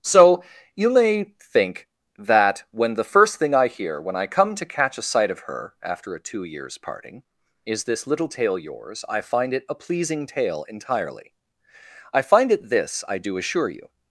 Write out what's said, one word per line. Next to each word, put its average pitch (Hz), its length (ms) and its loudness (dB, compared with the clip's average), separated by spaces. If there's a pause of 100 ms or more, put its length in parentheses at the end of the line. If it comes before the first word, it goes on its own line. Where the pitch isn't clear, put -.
So 180 420 6 (320)
you 214 140 0
may 220 500 2
think - 480 0 (300)
that 104 540 4
when 113 240 0
the 107 80 -2
first 208 340 4
thing 147 160 0
I 131 140 4
hear, 80 340 -6
when 90 140 -6
I 95 120 -2
come 196 280 2
to 190 100 -8
catch - 320 -2
a 113 60 -10
sight 107 260 2
of 90 120 -6
her - 420 -12
after 87 320 -8
a 80 40 -14
two 98 240 -10
years' 76 340 -12
parting, - 460 -14 (420)
is 110 180 -4
this - 240 -4
little 156 200 -2
tale - 300 -2
yours, 76 500 -14
I 107 140 -4
find 127 320 -2
it 135 160 -4
a 147 60 -6
pleasing 160 500 -4
tale 92 420 -4
entirely. 104 680 -8 (800)
I 135 100 2
find 233 280 4
it 151 180 0
this, 104 380 -2
I 101 120 -4
do 92 180 -4
assure 120 320 -4
you. - 200 -14 (200)